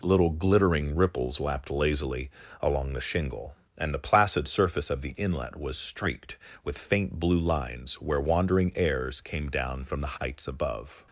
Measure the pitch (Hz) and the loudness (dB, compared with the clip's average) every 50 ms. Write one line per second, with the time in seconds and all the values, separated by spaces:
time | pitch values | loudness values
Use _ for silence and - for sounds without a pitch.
0 | - 90 95 92 87 82 80 80 95 95 98 104 98 90 82 76 73 71 73 82 | 4 4 6 6 6 4 2 0 2 4 6 6 6 6 4 2 0 0 2 2
1 | 92 90 - 64 62 62 64 - 73 71 69 69 - - 71 71 73 78 76 69 | 2 2 2 -2 -4 -2 -4 -4 -2 -2 -4 -4 -4 -4 0 2 2 2 2 0
2 | 73 67 64 64 65 67 _ - - - - - - 76 71 69 67 69 65 64 | -2 -4 -4 -6 -8 -10 _ -20 -20 -20 -10 -2 0 0 0 0 -2 -4 -4 -6
3 | - - - - 76 67 58 53 - - - _ _ _ _ - 80 78 71 69 | -6 -2 -2 -2 -2 -2 -6 -8 -10 -12 -14 _ _ _ _ -6 -4 -4 -4 -4
4 | - - - 104 104 101 - - 71 - - - 98 87 - - - - 76 67 | 0 4 6 6 6 4 2 2 2 4 4 4 4 2 2 0 0 0 -2 -2
5 | 69 67 65 - 101 95 87 69 60 58 - 73 73 67 64 - - - - - | -4 -8 -4 -2 -2 -2 0 -2 -4 -8 -8 -8 -6 0 0 0 0 0 -4 -2
6 | 101 85 62 - - - - _ - - - - _ 71 71 - - - - 104 | -4 -4 -4 -4 -10 -16 -16 _ -16 -20 -20 -8 _ -8 -8 -8 -2 0 2 2
7 | 98 - - 80 82 87 90 85 82 85 80 73 64 60 60 60 62 64 - - | 2 -2 -2 0 2 2 4 4 4 2 0 0 -2 -6 -10 -8 -6 -6 -6 -4
8 | 67 73 73 71 71 76 82 87 92 90 92 92 92 90 - - 90 78 69 65 | -2 -2 0 0 2 2 2 2 4 4 4 2 2 2 2 0 0 2 2 0
9 | 64 65 67 - _ - - 78 73 69 69 69 62 64 65 65 65 - 76 69 | -2 -4 -6 -8 _ -6 -6 -6 -4 -4 -4 -4 -4 -4 -6 -8 -6 -6 -4 -4
10 | 71 69 - - - 67 65 - - - 65 65 76 69 55 55 53 - - - | -4 -6 -6 -6 -6 -6 -4 -4 -6 -6 -4 -4 -4 -4 -4 -6 -10 -14 -18 -20
11 | - _ | -20 _